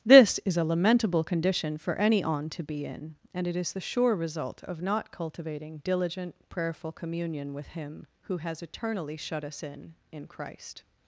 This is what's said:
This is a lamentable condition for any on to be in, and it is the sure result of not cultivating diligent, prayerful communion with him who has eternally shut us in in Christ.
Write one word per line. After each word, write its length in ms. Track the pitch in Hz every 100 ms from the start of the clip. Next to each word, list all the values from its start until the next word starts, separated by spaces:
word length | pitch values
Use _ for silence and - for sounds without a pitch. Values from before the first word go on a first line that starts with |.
This 360 | 214 262 220 -
is 120 | - 170
a 60 |
lamentable 600 | 160 165 196 240 202 170
condition 540 | 160 170 175 185 156 151
for 160 | -
any 300 | - 208 214
on 260 | - 147 151
to 120 | -
be 220 | 151 147
in, 320 | 143 - 160 151 _
and 100 | 180
it 100 | 175
is 180 | 175 175
the 100 | 190
sure 340 | - - 247
result 480 | 196 165 156 127 -
of 180 | - 165
not 300 | 185 208 -
cultivating 720 | - 165 - 160 151 151 156
diligent, 520 | 180 185 180 185 180 - _
prayerful 440 | - 165 160 160
communion 600 | - 165 170 170 151 143
with 140 | 139 143
him 400 | 170 147 160 165 _
who 160 | - 180
has 260 | 165 160
eternally 540 | 165 - 226 214 147 156
shut 260 | - 156
us 180 | 147 -
in 340 | 147 143 165 165 _
in 120 | 156 151
Christ. 560 | - 143 - - - _ _